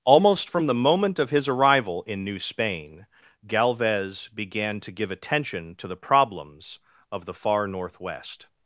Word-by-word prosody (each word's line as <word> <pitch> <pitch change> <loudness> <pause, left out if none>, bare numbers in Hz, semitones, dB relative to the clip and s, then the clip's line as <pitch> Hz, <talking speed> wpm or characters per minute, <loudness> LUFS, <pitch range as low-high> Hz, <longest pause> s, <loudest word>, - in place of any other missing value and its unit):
Almost 165 +9 +6
from 175 -2 0
the - - +2
moment 175 +11 +2
of - - +1
his 145 -1 +1
arrival 135 -8 +4
in 100 -3 -6
New 100 0 -6
Spain, 85 -6 -5 0.4
Galvez 110 -4 0
began 105 +1 -4
to - - -14
give 105 +1 -5
attention 95 - -4
to 95 - -12
the 90 - -8
problems 90 - 0 0.3
of - - -9
the - - -11
far 105 -1 0
northwest. 90 -2 -10
105 Hz, 155 wpm, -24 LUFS, 95-135 Hz, 0.4 s, Almost